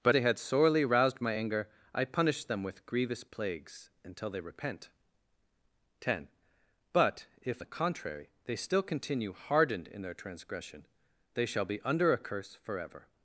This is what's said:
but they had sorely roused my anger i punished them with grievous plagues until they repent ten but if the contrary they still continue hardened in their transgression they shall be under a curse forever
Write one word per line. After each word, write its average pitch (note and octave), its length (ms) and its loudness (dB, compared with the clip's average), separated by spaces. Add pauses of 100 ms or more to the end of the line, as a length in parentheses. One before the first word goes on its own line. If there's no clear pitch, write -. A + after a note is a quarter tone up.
but B2 120 8
they B2 120 6
had A#2+ 180 4
sorely D#3 460 4
roused B2+ 360 4
my A2+ 120 0
anger A2 380 -2 (260)
i C3 100 2
punished D#3+ 420 0
them G2+ 160 -2
with F#2+ 220 -6
grievous A#2+ 380 -2
plagues - 640 -6 (140)
until F#2 260 -8
they F#2+ 120 -4
repent E2+ 500 -8 (1080)
ten E2+ 300 -4 (640)
but C3+ 320 2 (160)
if B2+ 220 -4
the - 120 -16
contrary D#2+ 580 -4 (160)
they A#2+ 120 -4
still F#3+ 260 0
continue C3+ 500 -4
hardened C#3 560 2
in G2+ 140 -10
their F2+ 120 -6
transgression E2 720 -10 (480)
they A#2+ 120 0
shall G#2+ 180 -2
be G#2 180 -4
under D#3+ 300 2
a A#2+ 60 2
curse - 360 -8
forever F2 520 -8 (180)